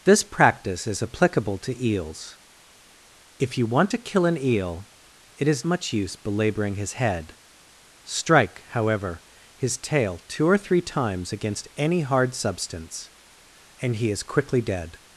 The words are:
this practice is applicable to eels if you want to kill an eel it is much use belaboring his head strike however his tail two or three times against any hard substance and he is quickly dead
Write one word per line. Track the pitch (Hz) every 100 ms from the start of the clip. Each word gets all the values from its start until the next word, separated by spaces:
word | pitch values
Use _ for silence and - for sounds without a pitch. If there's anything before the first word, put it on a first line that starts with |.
this | - 202
practice | - - 135 - 104 87 -
is | 98
applicable | 110 - 180 - 104 98
to | - 123
eels | 123 101 80 78 - - - - - - - - - - - -
if | 127
you | - 113
want | 123 196
to | 240
kill | - 202
an | 170 165
eel | 131 110 90 85 98 - - - - -
it | 143
is | 143
much | 165 175 -
use | 110 95 -
belaboring | 107 104 110 104 104
his | 98 101
head | - 120 87 80 - - - - - - -
strike | - - - 160 101 - -
however | 123 110 107 98 85 - - -
his | - 123 -
tail | - 151 104 87 -
two | - 156
or | 202
three | - 180
times | 175 151 117 92 90
against | 107 110 104 - -
any | 151 175
hard | 135 131 127
substance | 127 110 87 - 85 82 - - - - - - - - -
and | 127
he | 110 113
is | 101
quickly | - - - 127
dead | 110 92 82 - -